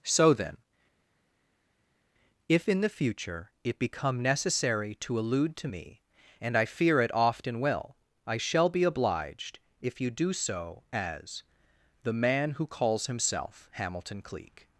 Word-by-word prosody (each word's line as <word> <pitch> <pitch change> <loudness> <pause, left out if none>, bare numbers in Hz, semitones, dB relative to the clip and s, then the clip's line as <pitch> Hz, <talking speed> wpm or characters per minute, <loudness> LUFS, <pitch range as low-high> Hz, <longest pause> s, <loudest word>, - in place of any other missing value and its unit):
So, 160 -2 +8
then, - - -6 1.9
if 165 +3 +4
in 195 -2 +3
the 215 - +3
future 105 - -4
it 120 - -3
become 130 0 -1
necessary 130 - +2
to 115 +2 -3
allude 135 +8 +1
to - - -7
me - - -10 0.4
and 115 0 +1
I 110 - +6
fear 160 +6 +4
it 115 - +1
often 115 +1 +1
will 140 0 -1 0.3
I 115 - -1
shall 165 +9 +4
be 180 0 0
obliged 130 -9 -1 0.2
if 125 +1 -6
you 125 -1 -1
do 165 +10 -1
so 85 - -4
as - - -5 0.6
'The 115 - -2
Man 130 +6 +2
Who 160 +2 -4
Calls 110 -6 0
Himself 120 -3 -2
Hamilton 90 +3 -7
Cleek.' - - -15
125 Hz, 140 wpm, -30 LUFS, 115-155 Hz, 1.9 s, So